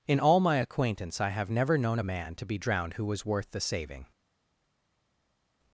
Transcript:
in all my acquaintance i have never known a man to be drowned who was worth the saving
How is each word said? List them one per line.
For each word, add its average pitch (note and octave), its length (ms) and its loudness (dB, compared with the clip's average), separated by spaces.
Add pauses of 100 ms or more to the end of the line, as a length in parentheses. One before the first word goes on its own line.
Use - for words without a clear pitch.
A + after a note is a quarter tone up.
in C#3+ 120 4
all D#3+ 200 6
my E3+ 180 4
acquaintance A2+ 640 -2
i G2 80 2
have G2 220 -2
never C3+ 260 2
known A#2 220 0
a G2+ 100 -2
man F2 300 -4
to G#2+ 100 -10
be G2+ 140 -4
drowned F2+ 340 -2
who G#2+ 120 -4
was G#2 200 -4
worth G#2 240 -2
the G2+ 120 -6
saving C#2+ 440 -6 (1700)